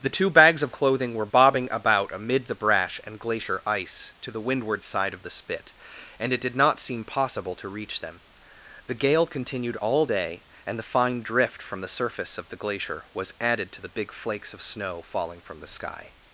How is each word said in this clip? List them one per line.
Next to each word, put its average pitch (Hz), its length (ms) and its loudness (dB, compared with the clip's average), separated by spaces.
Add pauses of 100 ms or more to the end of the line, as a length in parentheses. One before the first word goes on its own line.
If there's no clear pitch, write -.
The 135 80 -2
two 190 220 2
bags 160 320 8
of 131 80 -2
clothing 131 420 2
were 107 140 -2
bobbing 127 480 6
about 104 400 2
amid 120 340 -2
the 117 80 -4
brash 98 480 2
and 107 160 -12
glacier 113 480 -4
ice 101 540 -4
to - 100 -10
the 110 100 -6
windward 110 440 -2
side 98 280 -2
of 92 100 -14
the 90 80 -10
spit, - 420 -8 (480)
and 120 120 0
it 120 80 0
did 123 140 -2
not 139 240 4
seem 117 240 -4
possible 104 540 -2
to 101 120 -10
reach 104 300 -8
them. 85 220 -10 (680)
The 123 80 -2
gale 147 320 4
continued 123 480 -4
all 131 320 4
day, 90 400 0 (220)
and 110 120 -4
the - 120 -8
fine 123 320 2
drift 117 400 2
from 98 180 -8
the 92 80 -6
surface - 500 -4
of 87 120 -12
the 92 80 -10
glacier 95 560 -4
was 95 260 -6
added 113 320 0
to - 100 -16
the 95 80 -12
big 104 220 -6
flakes - 420 -6
of 95 80 -14
snow 92 400 -6
falling 87 400 -4
from 78 200 -14
the 78 120 -10
sky. - 420 -10 (200)